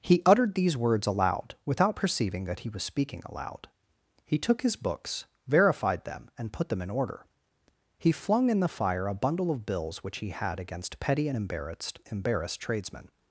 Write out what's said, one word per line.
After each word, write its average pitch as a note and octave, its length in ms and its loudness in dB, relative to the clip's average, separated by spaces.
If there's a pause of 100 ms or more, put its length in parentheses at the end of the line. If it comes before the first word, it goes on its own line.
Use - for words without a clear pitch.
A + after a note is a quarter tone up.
He F3+ 240 4
uttered G#3+ 300 6
these F3+ 200 2
words A#2 300 2
aloud, G2 480 2 (100)
without F#3 320 2
perceiving F#2+ 500 -2
that F2 160 -4
he A#2+ 80 -6
was G#2+ 140 -8
speaking C3+ 420 -4
aloud. - 440 -10 (560)
He D3+ 140 0
took A#3 240 2
his A#3+ 120 0
books, - 500 -6 (220)
verified C3 580 4
them, - 320 -12
and A2+ 160 -6
put - 160 -2
them F#2+ 120 -2
in F2+ 80 -6
order. A#2 360 -4 (760)
He E3 120 4
flung B3 380 2
in G#3 120 4
the F3+ 60 2
fire F#2 400 0
a G2+ 60 -2
bundle E3 380 0
of A#2+ 140 -4
bills E2+ 380 -4
which - 140 -8
he G#2 120 -6
had F2+ 300 -4
against F2+ 400 -10
petty D3 280 0
and C#3 100 -2
embarrassed F2 640 -6 (120)
embarrassed G2 500 -4
tradesmen. G#2 500 -6 (220)